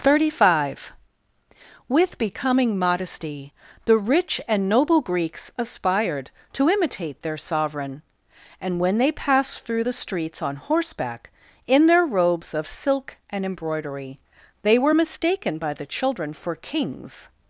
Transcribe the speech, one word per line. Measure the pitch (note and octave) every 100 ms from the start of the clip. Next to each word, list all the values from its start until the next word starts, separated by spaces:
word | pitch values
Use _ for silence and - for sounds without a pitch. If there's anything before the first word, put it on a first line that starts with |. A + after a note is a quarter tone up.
Thirty | C4+ D4 D#4 - G3 D#3+
five | C#3+ C3+ - - _ _ _ _ _ _ - - _
With | C4+ F4+ -
becoming | G#3+ - C4 B3+ B3
modesty, | G3 F3+ F3 F#3 - D#3 D3 C#3 _ - -
the | - A3
rich | G3+ D#4 F4 - -
and | G#3 F#3+
noble | A3 D4 E4
Greeks | - F3 E3 - - -
aspired | A#3 - F#3 F#3+ A3 C#3+ C3 _ _
to | - C#4
imitate | G#4 E4+ - E3 -
their | D#3+ D#3
sovereign, | - D#3 D3+ D3 C#3 C#3+ _ _ _ _ - -
and | F#3 F3
when | F3+ G#3+
they | C4+
passed | D#4 - C4+ C4+ - -
through | A3+
the | A3+ B3
streets | - F3+ D#3+ -
on | D3 C#3+
horseback, | - D#4+ D#4+ - B2 A#2 - _ _ _
in | - C4+ D#4+
their | F4
robes | E4+ G3 F3 E3+ -
of | D#3 D#3
silk | - C#4+ C4+ - - _
and | G3+
embroidery, | F#3+ F#3 D#3+ D#3 D3 C#3 C3+ C3+ _ _ _ _
they | G#3 A#3+
were | C#4
mistaken | D#4 E4 - E4 F#4+ G3+ D#3
by | D#3
the | D3+ C#3+
children | - C4 A3+ D3+
for | D#3 F3+ D#3+
kings. | - D#4 F#3+ - C3+ - - _